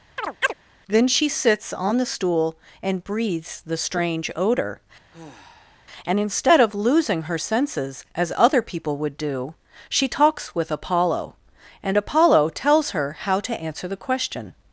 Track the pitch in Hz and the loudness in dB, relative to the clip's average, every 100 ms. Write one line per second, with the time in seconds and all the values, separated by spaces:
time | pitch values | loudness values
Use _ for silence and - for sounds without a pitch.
0 | _ - 381 - 523 - _ _ - 214 | _ -10 -10 -2 -2 -2 _ _ 0 2
1 | 254 - 302 - 247 214 - - 190 240 | 2 2 0 2 2 0 -2 -4 -2 0
2 | 247 - 180 165 160 160 - - 190 185 | -2 -2 0 2 0 -4 -20 -6 -4 -4
3 | - 214 226 165 160 - 156 160 - 180 | -4 -4 -2 -4 -6 -16 -6 -6 -4 -2
4 | 170 160 165 - 196 240 104 - _ - | -2 -2 -6 -2 0 0 -2 -8 _ -20
5 | _ 165 160 127 - - _ _ - - | _ -20 -18 -18 -20 -20 _ _ -20 -14
6 | - 202 208 - - 330 220 202 214 311 | -4 -2 -2 0 4 6 6 2 2 2
7 | 294 165 156 165 - 220 285 - 135 135 | 2 -4 -2 -6 -2 0 0 -2 -6 -8
8 | - - 170 - 247 269 - 165 156 147 | -10 -4 -4 4 4 4 0 -6 -4 -4
9 | 151 143 151 135 131 - _ - - - | -4 -4 -4 -4 -6 -12 _ -20 -6 -2
10 | 269 - 302 311 - 175 156 151 - 175 | -2 4 2 2 -6 -4 -2 -4 0 0
11 | 180 123 78 - _ _ - - 196 202 | 2 0 -4 -14 _ _ -20 -8 0 0
12 | 202 302 330 175 156 - 277 302 294 180 | 2 4 6 6 4 0 4 4 2 -4
13 | 143 156 - 196 202 240 160 - 180 196 | -4 -6 -2 -2 -2 -6 -6 -8 -8 -8
14 | - 254 - - 104 - _ | -4 -4 -4 -8 -10 -16 _